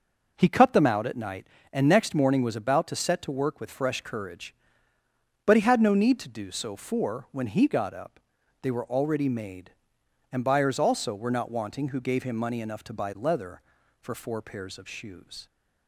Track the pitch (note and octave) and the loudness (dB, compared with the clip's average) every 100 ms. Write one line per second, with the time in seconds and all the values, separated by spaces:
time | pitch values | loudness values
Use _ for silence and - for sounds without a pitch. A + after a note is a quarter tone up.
0 | _ _ _ - F3+ - B3+ G#3 C#3 G#2 | _ _ _ 2 2 8 6 8 4 2
1 | A2+ B2 G#2+ F#2+ - _ _ C#3 C#3 G3+ | -2 -6 -10 -10 -14 _ _ 2 6 6
2 | - D#3+ C3+ C3+ A#2+ A2 A2 C#3+ E3+ C#3+ | 4 2 2 2 0 -2 0 0 0 -4
3 | - F3 - C3+ C#3+ - A2+ - B2+ B2 | -2 -2 -4 -4 -4 -4 -14 -4 -4 -4
4 | - A#2 F#2+ F2 - _ _ _ _ _ | -8 -10 -10 -14 -18 _ _ _ _ _
5 | _ _ _ _ - A3 G#3 B3+ A3 G3+ | _ _ _ _ 6 6 6 6 6 6
6 | A3+ C4+ C3+ A2 F#2+ - A#2 G2+ - A#3 | 4 2 -2 -12 -10 -8 -8 -10 -6 -4
7 | C3 A#2 - C#3 A#2+ B2 D4 C3 F#2+ F#2 | -2 -6 -10 -6 -2 2 2 2 -2 -8
8 | F2+ _ _ _ _ _ C3+ A#2+ - B2+ | -16 _ _ _ _ _ -4 -4 -2 -2
9 | D3 D3+ C#3+ A#2 G#2 F#2 F2+ _ _ _ | 0 0 0 -2 -6 -14 -18 _ _ _
10 | _ _ _ B2+ B2 C#3 C#3 B2 D3+ D#3 | _ _ _ -4 0 2 2 0 0 0
11 | - G2+ A#2+ B2 A2+ A#2 G#2 - C#3+ C3+ | -4 -6 -2 -2 -2 -6 -6 -6 -6 -4
12 | B2+ B2+ B2+ A2+ A#2 A#2+ A2 G#2+ - A2 | -2 -2 -2 -4 -4 -6 -8 -10 -12 -8
13 | G2+ F#2+ C3+ E3 F2+ F2 _ _ _ _ | -8 -4 -4 -2 -6 -16 _ _ _ _
14 | - A2+ - A2 - G#2+ F#2+ - F#2+ - | -12 -10 -8 -10 -8 -12 -12 -14 -16 -14
15 | A2 F2 - - - _ _ _ | -14 -18 -18 -20 -20 _ _ _